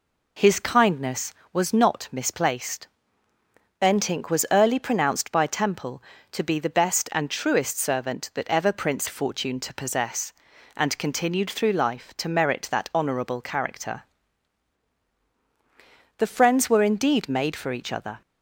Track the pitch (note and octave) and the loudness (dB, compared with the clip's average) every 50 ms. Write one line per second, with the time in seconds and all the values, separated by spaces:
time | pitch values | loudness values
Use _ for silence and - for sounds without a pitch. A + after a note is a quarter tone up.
0 | _ _ _ _ _ _ _ - - G3+ G3 - - - - A#3+ A#3 G#3 E3 C3+ | _ _ _ _ _ _ _ 4 4 4 4 4 -6 2 4 4 4 4 2 0
1 | C#3 B2+ B2+ - - - - _ _ _ - F3 F#3 - - A3+ A#3+ - - - | -4 -4 -4 -6 -8 -10 -12 _ _ _ -2 -2 0 2 4 6 6 4 4 0
2 | - - - B2+ B2 - - - E3+ D3+ B2 B2 - - - - - _ _ _ | -12 -10 -8 -6 -6 -6 -2 0 0 0 0 -2 -6 -8 -10 -10 -12 _ _ _
3 | _ _ _ _ _ _ _ _ _ _ _ _ _ _ _ _ F#3+ F#3+ G3+ G#3 | _ _ _ _ _ _ _ _ _ _ _ _ _ _ _ _ 4 4 4 4
4 | - - F3+ D#3 C3+ - E3 D#3+ - - - G3 G#3+ A3+ B3 C4 - - B3 F#3 | 2 0 -2 -4 0 0 0 0 2 4 6 6 6 6 4 -2 0 0 0 2
5 | D3 C#3+ - - - - - E3 D#3 D3+ - - G#3 G3+ F3+ - - B2+ B2+ C3+ | 2 2 0 -2 -6 0 2 0 2 2 0 -2 0 -2 -2 -4 -8 -10 -10 -12
6 | _ - - - _ _ - - E3 D3+ D#3+ D#3 D3+ D#3+ - F3 E3+ F3+ - - | _ -20 -20 -20 _ _ -8 -6 -2 -2 -2 -2 -2 0 2 2 2 4 2 -2
7 | - - - D#3+ D3 C#3+ - - - D4+ D4+ F3+ C3 - - - - - C3+ C3 | -4 -2 -2 -2 -2 -2 -4 -2 0 2 2 2 0 0 -4 -4 -2 0 -2 -2
8 | B2 C3 B2 - - - _ - - - - E3 F3+ G3+ G3+ - - D#3+ C#3 - | -2 -4 -6 -6 -8 -8 _ -8 -4 0 0 2 2 0 -2 0 -2 -2 -2 -2
9 | - - - - C#3+ B2+ C3 - - C3+ B2+ C3 - - - - C#3 B2+ - C3 | -6 -8 -4 -4 -4 -4 -4 -4 -4 -4 -4 -4 -6 -8 -8 -8 -8 -2 -2 -2
10 | A#2+ A2+ - - - - _ _ _ _ _ - - - _ - D3+ C#3+ - - | -2 -2 -4 -8 -8 -8 _ _ _ _ _ -20 -20 -18 _ -2 -2 -2 0 -2
11 | - D3 C#3 - - E3+ F3 F#3+ G3+ F#3+ - - A#3 A3 G3 E3 C3+ A#2 A#2+ B2 | -4 -4 -4 -2 -4 -2 -2 -2 -2 -4 -2 0 0 2 2 2 0 0 -2 -6
12 | - - - - - E3 E3 E3 D#3+ C#3+ C3 - - - - A2+ - - - E3 | -14 -16 -12 -8 -6 -2 2 2 2 2 0 -2 -4 -4 -4 -4 -4 0 -2 0
13 | D#3 C#3+ B2+ B2+ B2 - B2+ B2 - - - C#3 B2+ - - - - A2 A#2 - | 0 0 -2 -2 -4 -4 -6 -8 -8 -4 -4 -4 -4 -4 -8 -8 -8 -8 -8 -10
14 | - _ _ _ _ _ _ _ _ _ _ _ _ _ _ _ _ _ _ _ | -12 _ _ _ _ _ _ _ _ _ _ _ _ _ _ _ _ _ _ _
15 | _ _ _ _ _ _ _ _ _ _ _ _ _ _ _ - - _ _ _ | _ _ _ _ _ _ _ _ _ _ _ _ _ _ _ -20 -20 _ _ _
16 | _ _ _ - A3+ - - - B3+ A#3+ B3+ C4 - - A#3 G#3 G#3 G#3 G#3+ G3+ | _ _ _ -4 -4 -4 4 4 6 6 6 4 2 4 4 4 4 4 2 2
17 | B3+ C#4+ D4+ A#3 - - C3 B2+ C#3 D#3 D3+ - - C3+ B2 B2 - - B2+ A2 | 2 2 2 2 0 -2 -2 -2 -2 -2 -4 -6 -6 -6 -6 -6 -6 -6 -6 -6
18 | - G#2 G#2+ - _ _ _ _ | -6 -8 -12 -12 _ _ _ _